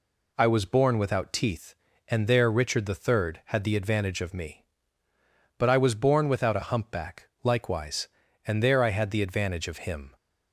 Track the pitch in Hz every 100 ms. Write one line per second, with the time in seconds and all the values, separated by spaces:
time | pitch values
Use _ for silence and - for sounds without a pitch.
0 | _ _ _ - 117 113 95 131 135 113
1 | 101 98 - - 120 85 - _ _ _
2 | _ 113 107 123 120 110 123 123 101 95
3 | - 117 85 80 - 110 101 104 95 107
4 | 101 92 87 92 78 - _ _ _ _
5 | _ _ _ _ _ _ 120 131 131 107
6 | 135 147 151 127 120 101 95 120 107 87
7 | 80 - _ _ 120 120 - 85 76 -
8 | - _ _ _ - 107 123 135 117 98
9 | 107 107 98 107 101 87 90 80 - 78
10 | 69 _ _ _ _